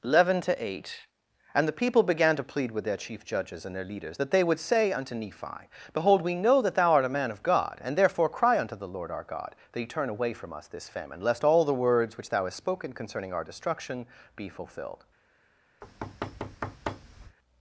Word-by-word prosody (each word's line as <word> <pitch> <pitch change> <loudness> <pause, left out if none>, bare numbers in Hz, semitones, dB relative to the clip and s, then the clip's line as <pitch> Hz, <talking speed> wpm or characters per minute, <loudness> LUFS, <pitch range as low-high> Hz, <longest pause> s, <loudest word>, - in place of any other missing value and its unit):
Eleven 180 +1 +5
to 180 0 -1
eight 95 -1 -8 0.5
And 145 +2 +4
the 155 - -1
people 245 +2 +4
began 160 -3 +4
to 140 - -3
plead 125 -3 -4
with 110 - -5
their - - 0
chief - - -11
judges 85 - -5
and 95 -1 -9
their 95 - -5
leaders, 100 +1 -10
that 140 -1 -2
they 190 -1 +5
would 165 -2 +2
say 205 +6 +3
unto 135 -7 -4
Nephi: 110 -4 -10 0.2
Behold, 195 +5 +5
we 175 +1 -1
know 240 +9 +5
that 195 -5 -1
thou 175 -3 +6
art 140 -4 +6
a 130 +2 -2
man 135 -4 -1
of 105 - -13
God, - - +2
and 130 +4 -5
therefore 180 -4 +5
cry 240 +9 +3
unto 115 0 -4
the 100 -3 -10
Lord 90 - -8
our - - -7
God - - -9 0.2
that - - -7
he 120 - -4
turn - - -3
away 115 +2 -2
from 105 -7 -14
us 75 -1 -12
this - - -12
famine, 85 - -10
lest 120 +4 0
all 165 +3 +7
the 140 -4 0
words 120 -2 +3
which - - -11
thou - - +1
hast 90 0 -6
spoken 185 -7 -4
concerning 105 -6 -8
our - - -4
destruction 125 -2 -6 0.3
be - - -10
fulfilled. - - -12
140 Hz, 210 wpm, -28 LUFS, 115-175 Hz, 0.5 s, all